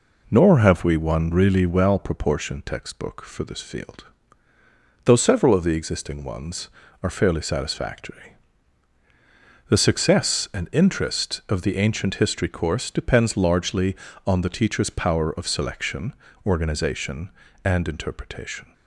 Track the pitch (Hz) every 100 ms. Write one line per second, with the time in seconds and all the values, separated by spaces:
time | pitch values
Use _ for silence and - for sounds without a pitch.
0 | _ _ _ 107 196 151 104 87 85 80
1 | 80 80 82 87 98 95 90 90 95 98
2 | - - 85 73 - 71 - - - -
3 | - - - - 87 - - - - -
4 | - _ _ _ _ _ _ _ _ _
5 | - 120 - 247 143 95 85 80 80 85
6 | - 73 67 57 76 90 - - - _
7 | 90 - 101 80 - 76 65 - - -
8 | - - - _ _ _ _ _ _ _
9 | _ _ _ _ _ _ _ 104 - -
10 | - 160 - - - 95 82 139 190 -
11 | 76 - - - - 95 98 95 104 -
12 | 101 - 107 - - - 82 110 - -
13 | - 123 117 - 87 90 - 98 92 -
14 | - - - 92 87 - 110 - 104 -
15 | - 82 80 - - - 73 - - 69
16 | 101 - - _ - 85 80 76 76 -
17 | - 69 92 _ - _ 98 90 82 76
18 | - - - - - - - _